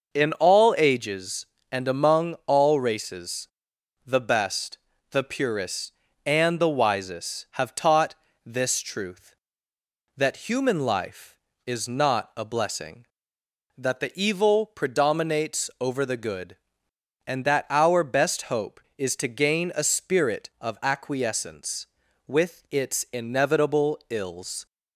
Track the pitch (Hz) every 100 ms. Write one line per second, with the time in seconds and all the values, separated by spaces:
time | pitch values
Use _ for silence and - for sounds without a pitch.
0 | _ 143 151 - 170 202 226 180 151 127
1 | 107 98 92 - - _ _ 127 127 135
2 | 151 160 170 160 - 139 143 151 123 110
3 | - 92 87 - - _ _ _ _ _
4 | - 131 117 117 98 - - - _ _
5 | _ 139 135 - 131 107 92 - - _
6 | _ _ - 151 165 170 165 139 110 98
7 | 95 85 - - - - 131 - 165 156
8 | 151 - _ _ - 120 127 - - 123
9 | 92 90 _ _ _ _ _ _ _ _
10 | _ - 135 - - 247 269 180 127 98
11 | 90 - - _ _ _ - 120 113 127
12 | 147 113 - - 110 117 101 - 78 120
13 | _ _ _ _ _ _ _ - 127 -
14 | 139 - 202 185 208 208 214 - 139 120
15 | 143 156 160 151 156 - - _ 127 127
16 | 135 123 110 95 87 92 _ _ _ _
17 | _ _ - 131 131 143 - 143 165 175
18 | 151 139 170 - - 123 101 _ _ -
19 | 135 - 131 113 147 165 175 - 147 -
20 | - 185 135 98 - _ 117 107 135 143
21 | - 139 117 107 82 76 - - - _
22 | _ _ - 139 180 - _ 143 127 -
23 | - 120 117 131 139 151 147 147 147 151
24 | _ 110 92 87 95 - - _ _